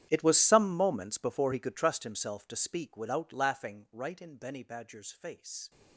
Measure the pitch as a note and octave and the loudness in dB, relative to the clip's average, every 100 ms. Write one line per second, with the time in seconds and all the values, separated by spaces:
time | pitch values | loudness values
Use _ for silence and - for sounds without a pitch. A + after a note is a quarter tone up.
0 | _ D#3 D#3+ D3+ - A3 G3+ E3+ F#3+ A#2+ | _ 4 6 6 8 6 6 2 2 0
1 | F#2+ - B2+ C3 C3+ B2+ B2 - D#3+ - | -6 -4 -4 0 0 0 -4 0 0 0
2 | A#2 G#2 A2 G#2 - A#2 - F3 C#3+ - | -8 -6 -6 -8 -10 -8 -4 -6 -8 -8
3 | A2+ C#3+ D#3+ B2+ C3+ B2+ A#2 G#2 G#2 A2 | -4 -4 -4 0 0 0 -10 -12 -18 -10
4 | C#3 F3+ E3+ C3 B2+ C3+ A2+ A#2 A2+ A2 | -8 -8 -16 -12 -10 -10 -12 -14 -12 -16
5 | G2 - E3+ B2+ - - - _ _ | -16 -14 -14 -14 -14 -14 -14 _ _